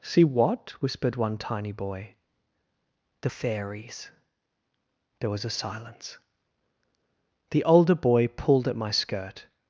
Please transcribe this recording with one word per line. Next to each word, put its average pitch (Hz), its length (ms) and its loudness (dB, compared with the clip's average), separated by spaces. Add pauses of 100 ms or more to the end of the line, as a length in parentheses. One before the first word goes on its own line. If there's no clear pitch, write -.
"See - 220 4
what?" 139 560 2
whispered 127 360 -4
one 110 200 -2
tiny 104 360 -8
boy. 98 420 -10 (1040)
"The - 80 -2
fairies." 107 880 -6 (1040)
There 113 120 -4
was 104 140 -6
a 117 60 -6
silence. 113 680 -10 (1300)
The 151 120 2
older 170 320 6
boy 120 320 4
pulled 135 400 2
at 120 80 -4
my 107 160 -4
skirt. - 540 -6 (240)